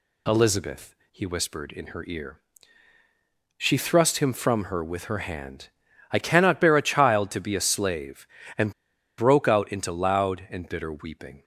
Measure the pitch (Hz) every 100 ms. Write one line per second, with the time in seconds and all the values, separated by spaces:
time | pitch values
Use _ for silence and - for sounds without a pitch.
0 | _ _ - 110 117 98 73 65 - _
1 | _ _ 95 85 - 80 73 - 76 87
2 | 90 82 67 67 _ _ _ _ _ _
3 | _ _ _ _ _ _ - 139 - 170
4 | 165 - 143 117 135 113 98 90 80 85
5 | - 104 - 78 67 69 - _ _ _
6 | _ 107 - 165 185 151 170 151 - -
7 | 135 107 101 107 98 98 - - 98 82
8 | 69 67 - - - - 107 - _ _
9 | _ - 117 143 131 107 101 98 92 85
10 | 92 98 98 92 95 95 85 85 80 78
11 | 80 76 71 71